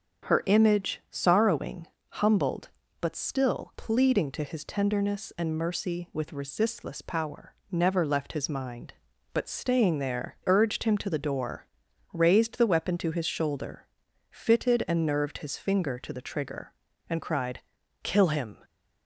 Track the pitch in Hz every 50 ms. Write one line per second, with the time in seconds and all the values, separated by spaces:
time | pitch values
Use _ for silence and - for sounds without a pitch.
0 | _ _ _ _ - - 175 127 - - 196 220 220 214 208 208 196 - - -
1 | _ _ - - - 180 185 202 226 214 165 139 - - - 156 160 _ _ _
2 | _ _ - - - 214 220 185 151 131 - - - - _ _ _ _ _ _
3 | - 160 - - - - - 269 269 233 147 - - - _ - - - 220 247
4 | 262 262 247 208 160 139 - - 151 - - 151 - - - 208 202 202 202 202
5 | 202 202 202 202 - - - - 170 160 156 156 165 170 175 - - 185 170 175
6 | 175 _ - 156 156 - 151 139 143 - - - 214 233 - - - - 139 -
7 | - - - 165 160 151 - - - - _ _ _ _ 180 170 175 185 185 190
8 | 165 143 143 143 - - - 156 - - 147 135 131 127 120 120 127 143 - _
9 | _ _ _ _ _ _ _ - - - - - - - 247 254 226 180 160 143
10 | 139 131 123 123 127 139 - _ _ 180 185 202 220 214 - - - 226 214 196
11 | - 208 170 151 143 151 139 135 123 120 73 - - _ _ _ _ _ _ _
12 | _ _ - 165 165 170 185 214 226 - - - 240 214 180 160 _ - 175 175
13 | - 165 156 170 165 - - - 165 151 143 135 - - - - - _ _ _
14 | _ _ _ _ _ _ _ - - - 226 226 - 247 240 233 - - 170 170
15 | 160 151 147 147 147 143 - - - 143 - - - - 196 196 170 147 123 127
16 | - - 139 131 - - - 151 139 - - - - - _ _ _ _ _ _
17 | _ _ 165 160 - - 160 139 127 127 123 - _ _ _ _ _ _ _ _
18 | _ - - 208 196 156 147 151 123 110 98 - - _ _ _ _ _ _ _
19 | _